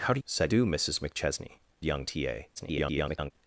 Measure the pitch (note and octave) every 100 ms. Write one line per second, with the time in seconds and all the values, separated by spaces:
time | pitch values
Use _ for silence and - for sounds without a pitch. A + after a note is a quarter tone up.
0 | - C3+ - - D#2+ G#2+ A#2 D2 - D#2
1 | D2 - D2 - - - _ _ D#2 C#2+
2 | C2 D#2+ C2 A1+ - - - C#2+ C#2+ C#2+
3 | C#2+ D2 C#2+ _